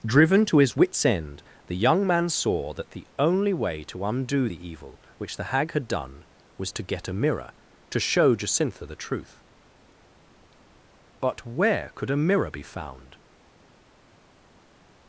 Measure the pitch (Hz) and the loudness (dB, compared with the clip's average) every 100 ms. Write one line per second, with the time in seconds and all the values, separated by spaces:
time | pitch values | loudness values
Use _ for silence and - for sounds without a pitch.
0 | 110 127 160 196 214 151 139 131 180 - | 6 6 8 6 6 6 4 4 2 4
1 | - 95 76 71 - - - 92 117 170 | 2 2 -4 -12 -18 -20 -8 0 2 4
2 | 190 175 175 - 113 87 73 73 - - | 2 0 0 -2 0 0 -2 -8 -10 -12
3 | - - 151 185 208 175 101 78 76 92 | -12 0 2 2 0 0 -2 -4 -8 -6
4 | 101 123 123 139 123 87 87 80 69 - | -4 -2 -2 0 0 -4 -10 -12 -16 -18
5 | - - 101 - 104 131 156 151 117 92 | -20 -12 -10 -8 -2 -2 0 -4 -2 -4
6 | 67 69 - - - - 95 - 90 92 | -4 -14 -20 -20 -20 -10 -8 -8 -6 -6
7 | - 95 147 92 60 - - - - 120 | -4 -2 -2 -2 -8 -18 -20 -20 -4 -2
8 | - 180 151 113 101 - 147 - 71 - | 0 4 6 4 0 -2 -2 -4 -14 -12
9 | - 117 - - - - - - - - | -6 -6 -8 -20 -20 -20 -20 -20 -20 -20
10 | - - - - - - - - - - | -20 -20 -20 -20 -20 -20 -20 -20 -20 -20
11 | - - 131 - 117 123 214 127 69 - | -20 -4 -4 -4 -8 0 0 0 -4 -8
12 | 107 143 160 196 82 73 73 - 76 64 | -2 0 2 2 0 -6 -10 -10 -10 -12
13 | - - - - - - - - - _ | -20 -20 -20 -20 -20 -20 -20 -20 -20 _
14 | - - - - - - - - - - | -20 -20 -20 -20 -20 -20 -20 -20 -20 -20